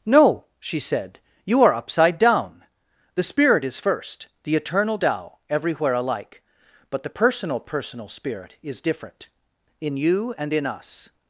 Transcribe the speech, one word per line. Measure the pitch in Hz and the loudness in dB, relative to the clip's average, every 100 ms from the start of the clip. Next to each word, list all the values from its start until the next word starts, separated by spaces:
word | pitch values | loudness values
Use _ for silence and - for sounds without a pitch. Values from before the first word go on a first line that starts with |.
"No," | - 277 262 110 _ _ | 6 6 6 4 _ _
she | - 151 | -6 -2
said, | - 131 95 - _ _ | 0 -2 -4 -16 _ _
"you | - 247 | -2 4
are | 226 | 4
upside | 117 - - 165 160 | 4 -4 2 2 6
down. | 233 202 95 - _ _ _ _ _ | 4 4 -2 -14 _ _ _ _ _
The | - 180 | -2 0
spirit | - 294 190 | 2 4 4
is | 131 - | 0 -2
first, | 202 131 - - - _ | -2 -2 -6 -10 -14 _
the | - | -2
eternal | 156 151 180 214 | -2 0 -2 -2
Tao, | 214 160 101 87 _ _ | 0 0 -2 -8 _ _
everywhere | 147 160 151 147 | -2 -2 -2 0
alike, | 123 127 110 - - _ _ _ _ _ | 0 -2 -4 -8 -20 _ _ _ _ _
but | 135 | -8
the | - | -8
personal | - 240 240 175 123 | 0 0 0 -6 -6
personal | - 147 - 120 101 | -6 -8 -8 -12 -10
spirit | - 143 104 92 - | -8 -8 -8 -12 -14
is | 151 127 | -10 -4
different | 165 156 98 _ - _ _ _ _ _ | -4 -4 -10 _ -20 _ _ _ _ _
in | 151 139 | -6 -2
you | 156 190 233 226 | 0 0 -2 -6
and | 147 | -4
in | 151 139 | -2 -2
us." | 104 - - - _ | -6 -10 -10 -10 _